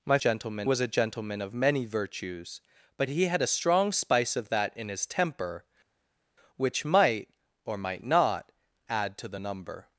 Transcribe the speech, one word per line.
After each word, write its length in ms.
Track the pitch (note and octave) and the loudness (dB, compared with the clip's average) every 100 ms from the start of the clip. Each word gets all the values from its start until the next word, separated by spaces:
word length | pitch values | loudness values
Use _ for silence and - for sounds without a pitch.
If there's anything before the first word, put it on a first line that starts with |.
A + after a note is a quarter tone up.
My 120 | - C#3 | 2 4
gentleman 520 | B2 A2 A2+ G#2+ | 4 0 -4 -2
was 160 | G#2+ B2+ | 0 0
a 80 | B2 | 2
gentleman 520 | B2+ A2 A2+ G#2+ G#2 | 2 0 -2 -6 -6
of 120 | G2 | -6
many 320 | A#2+ C3+ C#3+ | 2 2 2
virtues, 760 | A#2 G#2+ G2 - F#2 F2 F2 - _ _ _ - | -2 -4 -4 -6 -8 -8 -12 -16 _ _ _ -6
but 120 | C3+ | -2
he 160 | D3 | 0
had 160 | F3+ F3 | 0 2
a 60 | B2+ | 0
strong 460 | - F3 F3+ G3+ | 0 2 4 2
spice 420 | G3 - B2 A#2+ | -2 2 2 2
of 140 | B2+ A2 | -2 -2
that 280 | A2 G#2 - | -2 -2 -4
in 120 | G#2+ | -8
his 180 | G2 - | -6 -4
temper, 580 | - F3 - F2+ E2+ _ _ _ _ _ _ _ _ _ - | -2 -2 -2 -6 -6 _ _ _ _ _ _ _ _ _ 0
which 300 | C3 - D3+ | 0 0 4
might, 440 | F#3 D#3 A2 - _ _ _ | 6 6 2 -6 _ _ _
or 140 | - G#2 | -8 -4
might 260 | F#2+ F#2 | -4 -6
not, 480 | B2 E3 C3+ F2+ - _ _ _ - | 2 4 4 0 -8 _ _ _ -6
add 280 | A2+ G2+ G2 | -4 -4 -6
to 100 | A2 | -10
the 120 | G2 | -8
number. 520 | G2+ G2 F2 E2+ - | -6 -8 -8 -12 -14